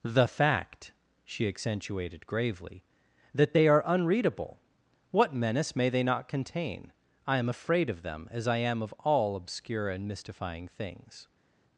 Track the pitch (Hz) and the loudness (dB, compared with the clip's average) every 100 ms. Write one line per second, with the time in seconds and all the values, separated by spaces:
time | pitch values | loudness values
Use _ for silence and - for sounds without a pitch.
0 | 120 117 120 - 147 101 - - - _ | 2 4 4 4 2 2 -4 -16 -20 _
1 | _ _ - - 107 92 117 104 - 98 | _ _ -18 -4 -4 -2 -4 -4 -4 -6
2 | 87 82 - 110 123 90 85 95 _ _ | -6 -10 -6 -2 -2 -4 -12 -16 _ _
3 | _ _ _ 127 147 165 156 147 160 180 | _ _ _ 2 4 6 6 6 4 2
4 | 165 214 196 - - - _ _ _ _ | 2 2 0 -2 -10 -12 _ _ _ _
5 | _ 185 226 135 117 117 160 135 127 127 | _ 2 2 2 2 2 0 0 2 2
6 | 127 123 - 139 123 170 151 90 - _ | 2 0 -2 -6 -4 -6 -6 -8 -12 _
7 | _ _ - 135 120 120 - 175 147 87 | _ _ -2 0 0 -4 0 0 0 -4
8 | 85 78 82 117 113 117 120 117 107 - | -6 -8 -8 -4 0 0 0 -2 -4 -4
9 | 151 143 107 98 90 - - 113 101 92 | 2 2 2 -2 -8 -14 -6 -4 -2 -4
10 | 101 98 - 98 92 82 87 - 98 - | -6 -8 -10 -8 -8 -8 -12 -10 -10 -10
11 | - - - _ _ _ _ | -20 -20 -20 _ _ _ _